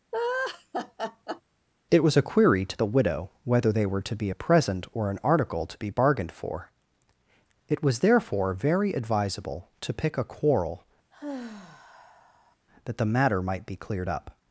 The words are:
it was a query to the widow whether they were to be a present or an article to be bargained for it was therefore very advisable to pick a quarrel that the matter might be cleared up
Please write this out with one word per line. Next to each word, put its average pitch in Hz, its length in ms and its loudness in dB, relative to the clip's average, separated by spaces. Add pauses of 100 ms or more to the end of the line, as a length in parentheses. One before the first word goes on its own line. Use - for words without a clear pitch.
(1900)
it 165 140 6
was 156 120 4
a 143 60 6
query 113 440 4
to - 120 -12
the 113 80 2
widow 101 440 0 (140)
whether 120 280 2
they 104 140 2
were 98 160 -2
to - 120 -6
be 104 160 -4
a 95 60 -2
present 101 580 0
or 107 180 -2
an 98 140 -4
article 120 420 0
to - 120 -16
be 104 120 -6
bargained 117 440 0
for - 400 -10 (960)
it 151 160 -2
was 131 160 0
therefore 104 540 2
very 175 400 0
advisable 104 760 -2 (140)
to - 120 -6
pick - 240 -2
a 127 60 -2
quarrel 92 600 0 (2000)
that 117 120 -8
the 113 80 0
matter 110 380 2
might 92 240 -4
be 95 100 -8
cleared 92 320 -6
up - 300 -6 (120)